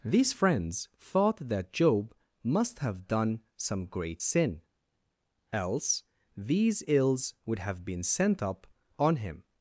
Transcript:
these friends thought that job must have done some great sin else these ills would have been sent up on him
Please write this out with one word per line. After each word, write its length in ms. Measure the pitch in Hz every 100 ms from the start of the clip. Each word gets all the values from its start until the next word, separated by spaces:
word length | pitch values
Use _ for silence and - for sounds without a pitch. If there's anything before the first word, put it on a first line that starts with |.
these 300 | 107 196 254
friends 560 | - 190 131 85 87 - _
thought 380 | - 190 202 220
that 360 | 127 101 90
job 400 | - 165 104 110 _ _ _
must 360 | 113 175 240 -
have 280 | 131 92 92
done 340 | 110 110 110 _
some 300 | _ - 98
great 380 | 90 95 85 85
sin 400 | - 170 147 80 _ _ _ _ _ _ _ _ _
else 520 | 107 90 123 - - _ _ _ -
these 480 | 104 185 226 208 -
ills 460 | 143 135 131 - _ -
would 120 | 95
have 240 | 98 92
been 200 | 92 90
sent 400 | 87 - 202 196
up 240 | 98 95 - _ _ -
on 180 | 147 156
him 260 | 104 78 _ _